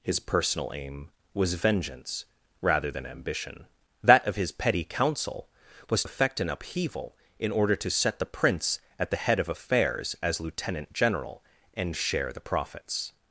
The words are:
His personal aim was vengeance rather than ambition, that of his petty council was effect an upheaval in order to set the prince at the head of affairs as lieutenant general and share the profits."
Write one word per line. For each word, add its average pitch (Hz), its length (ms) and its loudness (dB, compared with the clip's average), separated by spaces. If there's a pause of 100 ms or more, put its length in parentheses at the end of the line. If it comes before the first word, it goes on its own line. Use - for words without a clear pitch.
His - 180 0
personal 80 540 0
aim 69 380 -10 (220)
was 92 200 2
vengeance 87 720 0 (360)
rather 76 300 2
than 69 160 -8
ambition, 71 600 -8 (380)
that 123 240 10
of 101 80 -2
his 92 160 -2
petty 95 320 0
council - 680 -2 (400)
was 107 160 2
effect - 380 -2
an 87 100 0
upheaval - 640 -6 (240)
in 107 120 -2
order 104 240 4
to 92 140 -4
set - 300 0
the - 60 0
prince - 540 0 (200)
at 92 100 0
the - 60 0
head 110 240 2
of 82 80 -2
affairs 82 720 -2
as 85 180 -2
lieutenant 80 520 -6
general 82 500 0 (320)
and 90 220 -2
share 69 360 -2
the - 80 -10
profits." - 720 -4 (180)